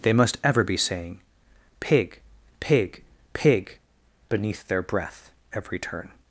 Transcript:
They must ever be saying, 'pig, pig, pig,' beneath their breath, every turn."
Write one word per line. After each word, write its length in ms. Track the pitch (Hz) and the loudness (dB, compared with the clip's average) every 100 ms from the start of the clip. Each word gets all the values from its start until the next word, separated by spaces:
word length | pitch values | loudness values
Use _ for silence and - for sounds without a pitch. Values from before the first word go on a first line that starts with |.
They 120 | 113 | 4
must 240 | 117 120 - | 4 2 2
ever 200 | 143 117 | 0 2
be 140 | 101 92 | 0 -2
saying, 440 | - 90 85 90 _ _ _ _ _ _ | -2 -4 -10 -16 _ _ _ _ _ _
'pig, 400 | - 143 90 - - - _ _ | 0 2 2 -10 -20 -20 _ _
pig, 420 | - 143 92 - - _ _ | 0 2 2 -8 -20 _ _
pig,' 440 | - 151 110 - - _ _ _ _ _ | 2 4 4 -2 -20 _ _ _ _ _
beneath 380 | 104 107 98 - | -2 -2 -6 -4
their 140 | 92 | -4
breath, 500 | - 101 80 - - _ _ | -2 -4 -4 -16 -20 _ _
every 260 | 107 - 92 | -12 -8 -10
turn." 320 | - 87 90 - _ | -8 -12 -14 -20 _